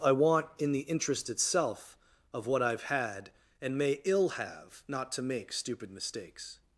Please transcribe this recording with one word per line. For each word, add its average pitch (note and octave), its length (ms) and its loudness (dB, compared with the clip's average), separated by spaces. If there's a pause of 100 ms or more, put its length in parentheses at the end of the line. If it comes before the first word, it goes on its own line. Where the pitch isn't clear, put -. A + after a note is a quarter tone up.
I C#3 80 6
want D#3 360 6 (100)
in D3 140 0
the C#3 100 2
interest D3+ 480 -2
itself - 680 -2 (360)
of A#2 140 -6
what C3 140 2
I've A#2 220 0
had G#2+ 480 -4 (300)
and C3 160 -2
may C#3+ 280 2
ill F#3+ 240 4
have - 580 -8
not C3 260 -4
to - 80 -4
make B2+ 300 -4
stupid A2 400 -6
mistakes. - 680 -10 (180)